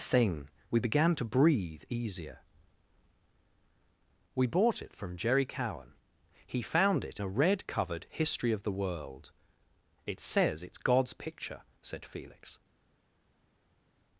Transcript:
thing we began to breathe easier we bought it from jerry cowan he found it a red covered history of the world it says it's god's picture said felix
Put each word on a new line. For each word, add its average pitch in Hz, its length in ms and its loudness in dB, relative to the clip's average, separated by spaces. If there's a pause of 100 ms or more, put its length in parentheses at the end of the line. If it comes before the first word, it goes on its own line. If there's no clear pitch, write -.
thing 90 480 2 (220)
we 117 80 4
began 147 360 2
to 123 100 -2
breathe 113 640 2
easier 95 520 -4 (1900)
we 131 140 2
bought 196 340 0
it - 140 -14
from 90 200 -6
jerry 127 300 2
cowan 87 480 -6 (540)
he 123 160 -2
found 175 420 2
it - 160 -10
a 101 80 -2
red 151 380 2
covered 87 440 -2
history 123 420 0
of 104 120 -2
the 98 120 0
world 76 560 -4 (720)
it 95 160 -4
says 92 420 2
it's - 160 -10
god's 127 360 2
picture - 480 -10 (180)
said - 240 -6
felix - 540 -12 (1600)